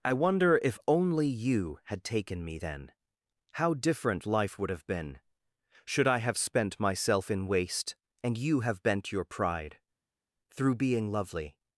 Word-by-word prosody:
I 130 - +3
wonder 180 +4 +5
if 125 -7 0
only 160 -1 +4
You 110 - -1
had 100 -3 -8
taken 100 -6 -3
me 80 -1 -8
then, 75 -5 -9 0.6
how 165 +1 +2
different 130 - 0
Life 105 -2 0
would 100 -2 -3
have 85 -5 -6
been: 75 -8 -5 0.6
should 140 -1 +2
I 125 -2 +5
have 120 0 -1
spent 105 -7 +1
Myself 100 -1 +1
in 95 -3 -2
waste, 90 -2 0 0.3
and 120 -2 -1
you 145 +2 +1
have 115 -6 -2
bent 100 -3 0
Your - - -2
pride, 80 -3 -4 0.7
through 135 -1 +1
being 120 -5 +1
lovely? 90 -8 -5
110 Hz, 160 wpm, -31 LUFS, 90-130 Hz, 0.7 s, wonder